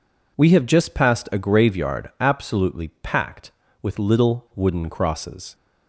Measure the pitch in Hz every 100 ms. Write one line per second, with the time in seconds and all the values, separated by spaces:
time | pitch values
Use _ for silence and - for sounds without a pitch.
0 | _ _ _ - 156 170 120 160 - -
1 | 131 117 - 104 98 107 113 95 71 64
2 | 62 _ 131 143 - 107 92 - 80 _
3 | - 135 - - - _ _ _ 104 104
4 | 101 113 120 120 _ - 95 85 80 -
5 | 87 78 - 92 - _ _ _